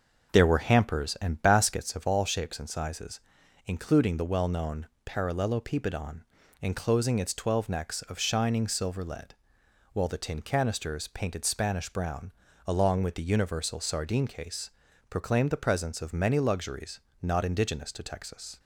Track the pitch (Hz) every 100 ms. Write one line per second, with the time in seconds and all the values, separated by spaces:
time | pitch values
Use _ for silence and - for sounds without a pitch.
0 | _ _ _ 101 82 82 - 120 107 78
1 | 71 - 92 78 98 104 - - - 90
2 | 95 98 95 - 78 - 73 - 78 78
3 | - - _ _ _ _ - 87 - 151
4 | 113 82 85 92 90 85 80 76 78 _
5 | - 104 92 85 101 117 - 147 101 82
6 | 76 78 _ _ _ _ 95 90 - 117
7 | 120 117 87 - 113 113 107 85 78 -
8 | - - - 110 117 113 110 - 95 95
9 | 85 73 - - _ _ _ _ _ 104
10 | 90 85 - 80 - 139 127 - 82 76
11 | - - 90 - - - 104 92 - -
12 | 85 71 90 _ _ _ - 90 98 92
13 | 92 - 82 107 92 80 - 82 - 80
14 | 78 123 139 - 80 - - _ _ _
15 | _ 90 - 117 139 151 - 92 85 -
16 | 80 85 98 143 127 95 87 65 - -
17 | _ _ 87 87 90 90 110 76 71 -
18 | - - - - - -